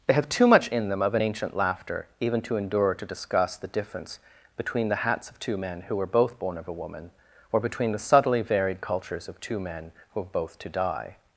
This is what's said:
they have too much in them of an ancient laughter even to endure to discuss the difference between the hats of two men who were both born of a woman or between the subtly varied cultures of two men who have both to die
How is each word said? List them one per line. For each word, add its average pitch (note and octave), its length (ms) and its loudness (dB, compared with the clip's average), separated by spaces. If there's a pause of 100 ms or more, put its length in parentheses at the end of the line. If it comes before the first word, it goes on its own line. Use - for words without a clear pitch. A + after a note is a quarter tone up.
they F3+ 60 6
have D3 140 4
too - 200 4
much A#3 200 8
in A2 220 -2
them G2 120 0
of G2+ 140 2
an A2 80 4
ancient G#2+ 360 -2
laughter F#2 500 -2 (140)
even A#2 220 0
to A#2 140 -2
endure G2+ 380 2
to G2 100 -8
discuss F#2 520 0
the F#2+ 120 -10
difference - 500 -6 (380)
between A2+ 320 -2
the G#2 80 2
hats - 320 -2
of - 100 -20
two A2 180 -4
men F2+ 320 -6
who A2+ 80 -2
were F#2+ 100 -2
both A#2 320 2
born F2+ 200 -4
of E2 80 -12
a F2 60 -8
woman E2 380 -10 (420)
or A2+ 80 4
between A#2 320 -2
the G#2+ 60 -2
subtly B2+ 440 6
varied F#2+ 380 0
cultures F2+ 480 -6
of E2+ 120 -14
two G#2+ 200 -6
men E2 320 -8 (200)
who G#2+ 80 -4
have F#2 120 -10
both E2 260 -4
to - 100 -12
die F2 500 -4 (180)